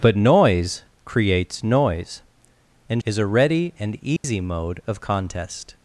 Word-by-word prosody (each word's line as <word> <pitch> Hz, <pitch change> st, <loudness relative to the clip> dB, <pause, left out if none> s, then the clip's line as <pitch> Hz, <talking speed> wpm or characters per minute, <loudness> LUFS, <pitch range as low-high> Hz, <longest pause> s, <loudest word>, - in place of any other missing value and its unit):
But 115 Hz, -4 st, +6 dB
noise 95 Hz, -6 st, +5 dB, 0.2 s
creates 95 Hz, -5 st, 0 dB
noise, 110 Hz, -, 0 dB, 0.7 s
and 115 Hz, +1 st, -2 dB
is 110 Hz, -1 st, -2 dB
a 110 Hz, -, +1 dB
ready 155 Hz, -, +2 dB
and 105 Hz, +2 st, -6 dB
easy 140 Hz, -, -2 dB
mode 85 Hz, -1 st, -6 dB
of 110 Hz, -2 st, -5 dB
contest. 90 Hz, -3 st, -6 dB
105 Hz, 135 wpm, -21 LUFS, 90-120 Hz, 0.7 s, But